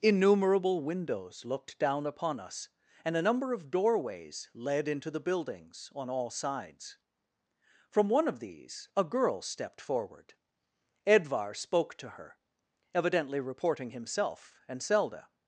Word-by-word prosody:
Innumerable 195 -3 +6
windows 150 - -5
looked 135 +2 -6
down 145 +1 +1
upon 150 +1 -3
us, - - -9 0.4
and 165 0 0
a 165 - +3
number 250 +6 +2
of 165 - -6
doorways 180 - 0
led 140 +5 -1
into 150 +1 -3
the 155 - -4
buildings 155 - -5
on 135 -2 -7
all 125 -2 -2
sides. 140 +2 -6 0.9
From 210 -1 +4
one 285 +8 +5
of - - -2
these 415 -1 -12
a 195 - +5
girl 260 - +1
stepped - - -7
forward. - - -5 0.7
Edvar 145 - +5
spoke 170 - 0
to - - -12
her, - - -17 0.6
evidently 170 -5 +2
reporting 130 -1 -2
himself 120 - -4
and 130 -1 -7
Selda. 210 0 +1
160 Hz, 135 wpm, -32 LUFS, 135-200 Hz, 0.9 s, Innumerable